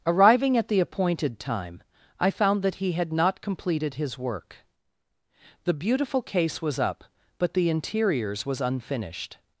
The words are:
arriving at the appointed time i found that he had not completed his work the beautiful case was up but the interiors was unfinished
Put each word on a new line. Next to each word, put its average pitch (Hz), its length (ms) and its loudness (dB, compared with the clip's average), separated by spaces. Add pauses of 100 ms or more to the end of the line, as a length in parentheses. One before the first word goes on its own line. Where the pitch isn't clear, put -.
arriving 226 500 6
at 226 100 0
the 208 120 4
appointed 170 600 0
time 92 440 -6 (360)
i 196 120 2
found 202 320 0
that 190 120 0
he 190 180 -2
had 165 200 -2
not 165 280 2
completed 160 540 -4
his 143 220 -4
work 123 400 -6 (1080)
the 175 80 0
beautiful 247 480 -2
case 165 400 -2
was 147 180 -4
up 104 240 -2 (340)
but - 160 -2
the 175 160 2
interiors 156 760 -2
was 135 160 -4
unfinished 123 760 -6 (240)